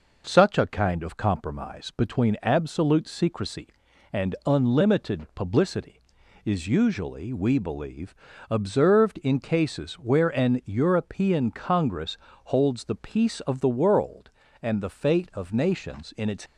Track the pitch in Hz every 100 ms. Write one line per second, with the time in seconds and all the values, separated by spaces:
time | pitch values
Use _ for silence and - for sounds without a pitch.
0 | _ _ - - 202 - 110 - 98 87
1 | 82 - 107 90 - 73 67 - - -
2 | 120 - 117 104 107 151 160 - 151 151
3 | - - 170 - - - - _ _ _
4 | _ 107 95 - - 143 123 127 208 196
5 | - 92 76 - 90 113 185 101 - _
6 | _ _ _ _ - 98 82 156 240 160
7 | 76 65 101 117 101 135 87 71 71 65
8 | 92 _ - - - 110 98 127 160 214
9 | 220 - 131 135 - 165 156 - - -
10 | 120 143 165 139 127 123 - 104 160 180
11 | - - 196 165 120 - - 180 143 85
12 | 82 - - - - 131 143 120 - 107
13 | - 214 226 - - 131 135 120 185 185
14 | 78 - - _ _ _ 120 107 95 -
15 | 139 170 180 - 87 113 170 190 - 71
16 | - - 107 101 -